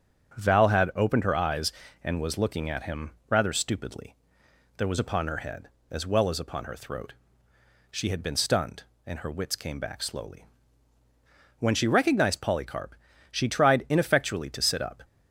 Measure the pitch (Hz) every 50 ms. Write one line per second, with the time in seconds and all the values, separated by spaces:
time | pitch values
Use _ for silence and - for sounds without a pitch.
0 | _ _ _ _ _ _ - - 101 98 95 104 110 104 104 95 95 90 - 95
1 | 107 107 - 123 - 98 78 80 87 80 76 76 80 - - - - - - _
2 | - - 87 85 78 80 78 98 107 107 - 85 78 80 76 67 - - 80 73
3 | 78 73 - _ _ _ 110 110 107 92 76 - - - 107 - - 67 - -
4 | - - _ _ _ _ _ _ _ _ _ _ _ _ _ - 110 95 90 82
5 | - - - 90 80 80 78 - - - 57 - - - _ _ _ _ 82 82
6 | 82 92 101 110 107 92 82 80 78 - - 69 60 62 60 - - - 69 62
7 | - - - _ _ _ _ _ _ _ _ _ _ _ _ _ _ _ - -
8 | - 101 92 85 82 85 73 - - - 123 98 73 58 - - - _ _ _
9 | _ - 87 80 - 80 76 87 92 - - - - 82 73 71 64 57 - -
10 | - - - 67 57 50 50 50 - _ _ _ _ _ _ _ _ _ _ _
11 | _ _ _ _ _ _ _ _ _ _ _ _ 120 113 110 - 123 113 147 226
12 | 269 339 285 202 135 101 - - - 113 92 78 65 - - - - - - _
13 | _ _ _ _ _ _ - - 127 120 - - 151 135 135 127 - - 147 170
14 | 170 - 160 135 - - 107 87 76 69 - - - - - - - - - -
15 | - _ _ _ _ _